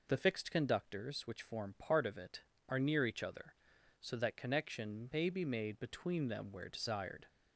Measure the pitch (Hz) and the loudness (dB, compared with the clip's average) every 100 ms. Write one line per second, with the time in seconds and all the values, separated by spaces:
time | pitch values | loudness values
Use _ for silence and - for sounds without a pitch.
0 | - 135 190 - - 165 135 107 - 98 | 2 4 4 2 0 2 4 2 2 -6
1 | 123 143 - 113 - 113 101 - - 160 | -4 -6 -8 -10 -6 -6 -6 -8 4 4
2 | 113 101 90 - - _ - 131 139 156 | 4 -4 -10 -12 -16 _ -2 0 4 4
3 | 120 - 95 - - _ _ - - _ | 2 0 -6 -6 -16 _ _ -20 -20 _
4 | - 120 113 - 123 143 - - 107 104 | -6 2 2 0 0 0 0 -6 -4 -4
5 | 120 151 175 185 156 117 107 104 120 - | -4 0 0 0 0 0 0 -4 -8 -4
6 | 175 175 135 107 104 98 - - - 104 | 0 2 2 0 -4 -8 -10 -4 -2 0
7 | 95 - - _ _ | -2 -6 -14 _ _